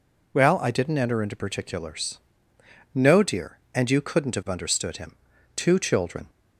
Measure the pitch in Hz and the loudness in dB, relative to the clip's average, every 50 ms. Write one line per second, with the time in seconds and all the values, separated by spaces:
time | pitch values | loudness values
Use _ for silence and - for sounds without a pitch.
0 | _ _ _ _ _ _ _ 147 131 143 180 185 139 123 117 - 127 - 156 143 | _ _ _ _ _ _ _ 4 4 4 4 2 -2 -2 -2 -2 -2 -2 -2 -2
1 | 123 120 120 110 107 101 - _ 107 98 - - - - - 87 82 78 76 - | -2 -2 -2 -2 -4 -4 -6 _ -8 -8 -6 -8 -8 -8 -10 -10 -10 -10 -10 -10
2 | - - - - _ _ _ _ _ _ _ _ _ - - - - _ _ 131 | -10 -10 -12 -14 _ _ _ _ _ _ _ _ _ -20 -20 -20 -20 _ _ 4
3 | 127 139 165 202 208 - - 92 80 - - _ _ _ - 127 127 117 135 143 | 6 8 8 6 4 2 -2 -6 -6 -8 -16 _ _ _ -2 -2 2 2 2 0
4 | 143 - - 170 143 131 101 101 92 - 92 87 85 80 - - - 87 80 - | 0 0 -2 -2 -2 0 -6 -4 -4 -4 -6 -6 -4 -4 -4 -4 -4 -6 -8 -10
5 | 82 78 - _ _ _ _ _ _ _ _ - - 170 180 190 - - - 104 | -14 -16 -16 _ _ _ _ _ _ _ _ -2 2 2 2 2 2 0 0 0
6 | 87 85 - 85 - - _ _ _ _ _ | 0 -4 -8 -12 -14 -14 _ _ _ _ _